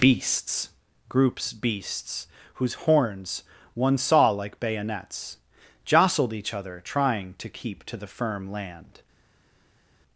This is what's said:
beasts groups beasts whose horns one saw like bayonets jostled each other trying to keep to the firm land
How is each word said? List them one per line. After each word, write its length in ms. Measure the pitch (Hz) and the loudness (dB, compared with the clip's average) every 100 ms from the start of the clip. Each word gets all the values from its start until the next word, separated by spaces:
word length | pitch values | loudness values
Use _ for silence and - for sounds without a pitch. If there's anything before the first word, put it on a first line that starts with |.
beasts 680 | 131 131 - - - - - _ _ _ _ | 6 4 0 -4 -4 -8 -8 _ _ _ _
groups 440 | 127 135 - - | 2 2 0 -10
beasts 720 | 113 120 101 - - - - - - - | -4 -4 -4 -8 -12 -10 -12 -14 -20 -20
whose 180 | - 127 - - | -4 -4 -2 4
horns 540 | 156 117 98 95 - _ - - | 4 4 -4 -10 -12 _ -20 -14
one 240 | - 131 135 | -2 0 2
saw 320 | - 156 123 | 4 6 6
like 280 | 101 101 - | 2 -6 -6
bayonets 800 | 113 110 107 101 - - - - _ _ - _ | -4 -4 -4 -8 -10 -14 -14 -18 _ _ -20 _
jostled 480 | - 156 180 - 123 | 4 6 6 4 0
each 220 | 110 - | -2 -6
other 260 | 104 95 90 | -8 -8 -12
trying 520 | - 147 139 110 92 90 | -6 0 0 0 -6 -12
to 100 | 104 | -14
keep 360 | - 117 98 | -8 -8 -8
to 140 | - 104 | -12 -10
the 100 | 101 | -12
firm 440 | - 117 101 95 | -6 -4 -4 -6
land 500 | 104 95 85 85 - _ _ _ _ _ _ _ _ _ _ _ | -8 -8 -12 -18 -20 _ _ _ _ _ _ _ _ _ _ _